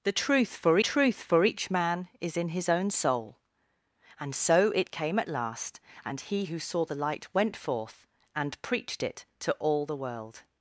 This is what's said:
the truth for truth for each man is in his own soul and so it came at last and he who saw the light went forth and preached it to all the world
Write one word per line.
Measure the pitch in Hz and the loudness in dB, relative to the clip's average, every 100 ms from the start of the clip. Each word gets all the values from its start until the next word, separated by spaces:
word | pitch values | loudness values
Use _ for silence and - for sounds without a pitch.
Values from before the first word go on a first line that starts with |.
the | 202 | -2
truth | - - 277 233 | -2 2 4 2
for | - 170 170 | 2 4 4
truth | 220 285 269 - | 4 4 2 2
for | - 165 | 2 4
each | 202 - - | 4 0 -2
man | 185 170 175 180 _ | 0 0 -2 -6 _
is | 175 170 | -4 -2
in | 170 | -2
his | 175 175 | -2 2
own | 170 196 | 2 2
soul | - 147 123 107 - _ _ _ _ _ _ _ - | 0 0 0 -4 -18 _ _ _ _ _ _ _ -10
and | 143 | -8
so | - - 165 208 | -2 4 6 6
it | - - | 2 -2
came | - 156 202 | -4 -2 0
at | - | -2
last | 143 117 120 - - _ - | -4 -4 -6 -12 -14 _ -12
and | - 135 | -8 -8
he | - 202 | -4 -4
who | 185 165 | -4 -6
saw | - 170 | -4 -2
the | 160 | -2
light | 143 147 151 - | -2 -4 -4 -4
went | 190 214 | 0 0
forth | - - 120 110 - _ _ _ | -2 -4 -4 -4 -14 _ _ _
and | 156 143 - | -4 -4 -6
preached | - 240 - - | -4 -4 -4 -4
it | - - - _ | -4 -6 -20 _
to | - | -4
all | - 156 151 | 0 0 0
the | 147 | -2
world | 143 131 117 110 - _ _ | -6 -6 -8 -12 -16 _ _